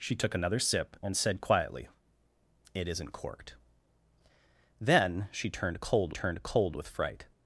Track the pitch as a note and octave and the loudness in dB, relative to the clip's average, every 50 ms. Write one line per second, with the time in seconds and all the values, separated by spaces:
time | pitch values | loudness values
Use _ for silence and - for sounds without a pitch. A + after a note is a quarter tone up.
0 | - - B2+ - - G#2+ - F#2+ F2 F2 G#2 B2 - - - F2+ D#2 - - - | -2 -2 -2 0 0 0 0 0 0 0 0 0 0 2 2 0 0 -2 -8 -8
1 | - G2+ F#2+ - - A2+ F#2 F#2 - - G#2+ F2+ D#2 - - B1+ A1 - - _ | -6 -4 -2 0 0 0 0 -2 4 4 4 4 4 0 -8 -12 -12 -14 -20 _
2 | _ _ _ _ _ _ _ _ _ _ _ _ _ - _ F#2+ F2 F2 E2 E2 | _ _ _ _ _ _ _ _ _ _ _ _ _ -10 _ -6 -4 -4 -4 -6
3 | D#2 - - - - C2 - - - - - - _ _ _ _ _ _ _ _ | -6 -8 -10 -8 -8 -8 -10 -10 -16 -20 -20 -20 _ _ _ _ _ _ _ _
4 | _ _ _ _ _ _ _ _ _ _ _ _ _ _ _ _ G#2+ A#2+ E3+ D#3+ | _ _ _ _ _ _ _ _ _ _ _ _ _ _ _ _ 4 6 6 6
5 | G2 F2+ E2+ F#2 G2+ - - - - A2+ - - - F2+ E2 - - - - A2 | 6 4 0 -2 -4 -6 -6 -4 -4 -4 -2 -2 -2 -2 -2 -4 -2 2 2 2
6 | F#2+ D#2+ - - - F#2 E2+ D#2+ - - - B2 G2+ F2+ D2 C#2 D2 - - - | 2 2 -2 -4 -2 -2 -4 -4 -8 0 2 2 2 2 -2 -6 -10 -8 -4 -2
7 | D#2 C#2+ - - - - _ _ _ | -2 -2 -4 -10 -18 -20 _ _ _